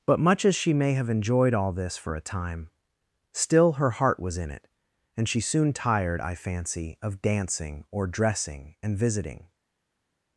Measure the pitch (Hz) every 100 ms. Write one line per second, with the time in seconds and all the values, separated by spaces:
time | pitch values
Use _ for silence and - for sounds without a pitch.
0 | - 139 165 196 208 170 170 147 139 135
1 | 117 110 104 123 127 113 95 92 90 -
2 | - 78 - 95 87 82 80 _ _ _
3 | _ _ _ - - 160 170 139 139 110
4 | 135 - 90 85 80 67 _ _ _ _
5 | _ - 113 117 - 156 151 139 123 107
6 | 90 85 71 90 98 90 87 87 82 -
7 | 107 98 107 104 92 - 78 73 - 101
8 | 95 87 110 104 - 71 71 _ 107 101
9 | 117 104 78 58 87 _ _ _ _ _
10 | _ _ _